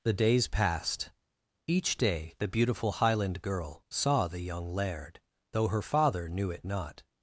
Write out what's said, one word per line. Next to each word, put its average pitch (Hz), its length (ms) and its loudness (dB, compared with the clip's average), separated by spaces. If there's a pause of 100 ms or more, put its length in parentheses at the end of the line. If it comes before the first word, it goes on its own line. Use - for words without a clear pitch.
The 113 100 2
days 113 340 4
passed. - 640 -2 (560)
Each 175 280 0
day 82 440 0
the 104 80 -2
beautiful 113 460 2
Highland 104 500 0
girl 87 480 -6
saw 135 360 2
the 85 120 -6
young 87 340 -6
Laird, 90 460 -4 (340)
though 110 140 2
her 101 160 0
father 104 480 2
knew 92 220 -2
it 85 120 -8
not. 92 400 -6 (200)